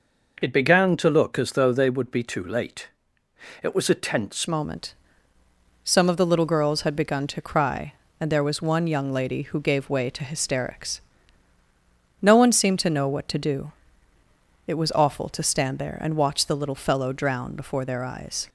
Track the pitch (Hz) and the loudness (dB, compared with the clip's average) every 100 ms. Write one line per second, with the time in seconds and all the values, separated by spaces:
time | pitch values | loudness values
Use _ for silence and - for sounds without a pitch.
0 | _ _ _ - 139 139 131 180 190 170 | _ _ _ -6 0 0 4 6 6 4
1 | 165 151 107 - 123 - 131 123 131 131 | 4 4 2 0 -2 2 2 4 2 0
2 | 120 127 120 107 87 113 - - - _ | -2 -4 -4 -8 -4 -6 -6 -12 -18 _
3 | _ _ _ _ - - - 190 - 170 | _ _ _ _ -20 -6 -2 0 2 0
4 | - 143 101 - - 160 143 170 - - | 0 -2 -2 -6 -4 -4 -4 -8 -14 -18
5 | _ _ _ _ _ _ _ _ - - | _ _ _ _ _ _ _ _ 0 4
6 | 180 175 175 170 165 160 147 151 160 147 | 4 2 2 2 2 2 0 0 -2 -2
7 | 151 139 143 - - 160 139 - 147 _ | -2 -2 -4 -8 -4 0 0 -2 -10 _
8 | _ _ 156 151 143 147 160 160 170 147 | _ _ 0 0 0 -2 0 0 0 -2
9 | 139 135 131 127 143 156 147 139 - 139 | -2 -2 -2 -4 -4 -2 0 0 0 -2
10 | 127 - 131 160 - 131 123 - - - | -2 -6 -8 -6 -2 -2 -4 -8 -10 -10
11 | _ _ _ _ _ _ _ _ _ _ | _ _ _ _ _ _ _ _ _ _
12 | _ _ 196 226 247 220 196 185 180 147 | _ _ 8 8 8 4 2 2 0 0
13 | 139 139 - 151 151 139 147 _ _ _ | 0 -2 -4 -4 -2 -4 -6 _ _ _
14 | _ _ _ _ _ _ - 160 156 - | _ _ _ _ _ _ -6 -2 0 2
15 | 147 - - - 156 - 131 139 147 - | 2 2 -8 -4 -2 0 -2 -4 -8 -6
16 | 160 156 139 143 - 143 147 135 - 135 | -4 0 0 0 -2 -2 -4 -4 0 0
17 | 131 135 139 127 123 - - 139 131 127 | 0 -2 -2 -2 -6 -10 -6 -4 -4 -6
18 | 127 - - - - | -6 -10 -10 -10 -8